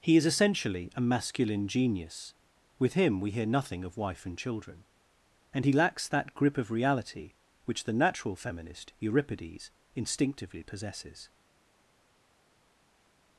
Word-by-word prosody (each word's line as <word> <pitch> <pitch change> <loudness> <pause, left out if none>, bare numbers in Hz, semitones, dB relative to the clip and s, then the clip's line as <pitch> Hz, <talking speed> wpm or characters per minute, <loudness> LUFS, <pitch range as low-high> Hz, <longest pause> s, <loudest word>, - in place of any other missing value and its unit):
He 165 -1 +7
is 160 - +6
essentially 155 - +3
a 130 - -2
masculine 115 -3 +1
genius 100 -7 -1 0.5
(with 130 -1 +3
him 170 - +4
we 105 - -2
hear 110 +2 -2
nothing 110 -6 -1
of 90 +4 -8
wife 95 -4 -5
and 90 -2 -8
children), 115 +1 -7 0.7
and 135 - -1
he 140 - +6
lacks 160 +6 +3
that 145 -1 -1
grip 145 +1 +2
of 120 -5 -2
reality 125 +1 -1 0.3
which - - -3
the - - -3
natural - - +2
feminist, 85 -1 -11
Euripides, 110 - -2 0.2
instinctively 140 -1 -3
possesses. - - -11
120 Hz, 130 wpm, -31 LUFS, 100-140 Hz, 0.7 s, He